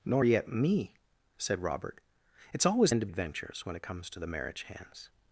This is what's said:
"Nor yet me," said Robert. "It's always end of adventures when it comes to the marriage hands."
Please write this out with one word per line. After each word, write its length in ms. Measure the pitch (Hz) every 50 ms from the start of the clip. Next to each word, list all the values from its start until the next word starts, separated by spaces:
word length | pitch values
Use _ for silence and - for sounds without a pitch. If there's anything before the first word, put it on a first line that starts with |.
| _
"Nor 220 | - 120 135 127
yet 240 | 117 117 101 -
me," 460 | - - 110 131 170 208 175 101 - _ _ _ _ _ _ _ _ _
said 240 | - - - 104 90
Robert. 380 | 90 85 69 - - - - - _ _ _ _ _ _ _ - - - -
"It's 120 | - -
always 280 | 180 208 247 233 -
end 140 | 117 117
of 80 | 110
adventures 600 | 98 82 92 90 76 - - - - - - -
when 100 | 98 85
it 60 | 85
comes 260 | - - 92 90 85
to 120 | - - 90
the 80 | 82
marriage 340 | 85 82 73 65 69 - -
hands." 480 | - - - - - - - - - - _ _ _ _